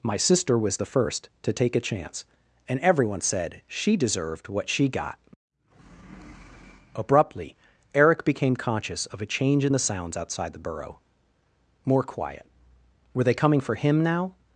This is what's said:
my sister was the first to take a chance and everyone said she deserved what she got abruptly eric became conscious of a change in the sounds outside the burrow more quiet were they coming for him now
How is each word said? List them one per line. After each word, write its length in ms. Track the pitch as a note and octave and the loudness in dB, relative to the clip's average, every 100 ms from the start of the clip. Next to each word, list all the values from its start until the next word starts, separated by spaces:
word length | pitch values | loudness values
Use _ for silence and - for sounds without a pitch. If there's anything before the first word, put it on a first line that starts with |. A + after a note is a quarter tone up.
my 140 | A2+ G#2 | -2 0
sister 400 | - F3+ - A#2 | 2 2 4 0
was 200 | G#2+ - | 0 -2
the 100 | G2+ | -2
first 440 | C3+ A#2 - - _ | 0 0 -4 -12 _
to 120 | - | -6
take 220 | G#2+ B2 B2 | 0 0 0
a 40 | |
chance 460 | - - - - - _ _ _ - | -4 -8 -8 -12 -16 _ _ _ -6
and 120 | B2+ | 0
everyone 420 | F3 D#3+ A2 F#2+ | 4 4 2 0
said 400 | - G2 D#2+ - _ | -2 -2 -4 -8 _
she 280 | - - G#3+ | -2 0 2
deserved 520 | A#2+ G2 D#2+ D#2+ - | 2 -2 -4 -8 -6
what 200 | G2+ - | -6 -4
she 200 | - C#3 | 0 0
got 300 | F#2+ - - _ - _ _ _ _ - - - - - - - - - - _ - | 0 -6 -10 _ -20 _ _ _ _ -20 -20 -20 -20 -20 -20 -20 -20 -20 -20 _ -10
abruptly 600 | G#2+ C#3+ D#3 - D2+ _ _ _ _ | 4 4 4 -4 -12 _ _ _ _
eric 300 | C#3+ D3+ D#3+ | 6 6 6
became 320 | - C#3 C3+ B2 | 0 2 0 2
conscious 500 | - A2 - E2+ - | 0 -2 -4 -8 -10
of 140 | G2 | -8
a 40 | G#2 | -8
change 380 | - C3+ C#3+ | -2 2 2
in 100 | C#3 | 2
the 80 | C3+ | 0
sounds 380 | - G2 E2+ E2+ | 0 -4 -6 -8
outside 360 | E2+ - E2 | -8 -6 -8
the 60 | D#2+ | -8
burrow 420 | D#2+ D#2 - - _ _ _ _ _ _ _ _ | -10 -10 -12 -16 _ _ _ _ _ _ _ _
more 180 | B2+ C3 | 0 0
quiet 440 | - - D2 C#2 - _ _ _ _ _ _ | 0 -6 -8 -10 -20 _ _ _ _ _ _
were 100 | B2+ | 0
they 120 | B2 | 2
coming 260 | A#2 D3+ D3 | 4 4 4
for 140 | - | 0
him 280 | G#2+ D3 D3+ | 0 2 2
now 340 | E3 E3+ F#3+ _ _ | 2 -2 -4 _ _